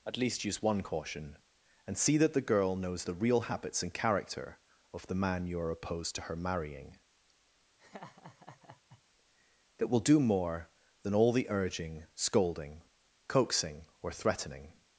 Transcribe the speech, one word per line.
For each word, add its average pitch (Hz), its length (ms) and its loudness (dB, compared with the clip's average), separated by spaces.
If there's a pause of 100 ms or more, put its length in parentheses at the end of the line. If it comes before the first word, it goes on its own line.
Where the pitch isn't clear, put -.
At 110 120 -6
least 120 280 0
use 101 160 -2
one 107 200 2
caution; 76 560 -6 (480)
and 101 120 -6
see 147 200 4
that 156 160 4
the 139 80 2
girl 101 340 2
knows 90 280 -4
the 92 100 -4
real 113 280 4
habits - 420 -6
and 87 100 -6
character 87 680 -2 (340)
of - 140 -12
the 92 80 -4
man 92 320 0
you 87 120 -4
are 82 120 -2
opposed 85 440 -6
to - 80 -6
her 85 120 -8
marrying. 82 640 -6 (2750)
It 113 100 0
will 120 100 4
do 147 200 6
more 90 520 0 (320)
than 101 100 -2
all 113 200 6
the 127 160 2
urging, 85 680 -2
scolding, 82 680 0 (460)
coaxing, 80 600 0 (140)
or 87 100 -6
threatening. 78 640 -4 (260)